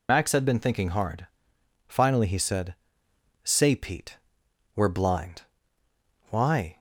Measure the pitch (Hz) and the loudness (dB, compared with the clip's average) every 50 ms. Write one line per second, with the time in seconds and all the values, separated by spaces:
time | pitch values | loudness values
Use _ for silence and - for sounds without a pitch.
0 | _ - 127 151 156 - - 143 135 135 123 113 - 127 117 - 98 87 85 104 | _ 2 2 2 2 2 0 2 2 2 0 2 0 -2 -2 0 -4 -2 -2 -2
1 | 98 85 82 85 90 _ _ _ _ _ _ _ _ _ _ _ _ _ - - | -2 -4 -6 -10 -16 _ _ _ _ _ _ _ _ _ _ _ _ _ 0 2
2 | 127 135 135 123 110 90 98 92 - - 104 95 90 87 - _ _ _ _ _ | 2 4 4 2 0 0 0 -4 -2 -2 -4 -4 -4 -8 -12 _ _ _ _ _
3 | _ _ _ _ _ _ _ _ _ - - - 147 147 131 - - - 92 - | _ _ _ _ _ _ _ _ _ -4 2 4 4 4 2 0 -4 -12 -12 -12
4 | _ - - _ _ _ _ _ _ _ _ _ _ _ _ - 104 98 87 92 | _ -20 -20 _ _ _ _ _ _ _ _ _ _ _ _ 0 0 2 2 2
5 | 95 92 90 - - 92 87 - - _ _ _ _ _ _ _ _ _ _ _ | 2 2 2 0 -4 -10 -16 -20 -20 _ _ _ _ _ _ _ _ _ _ _
6 | _ _ _ _ _ _ - 110 123 143 165 135 90 80 - _ | _ _ _ _ _ _ -2 0 0 2 0 0 -2 -6 -10 _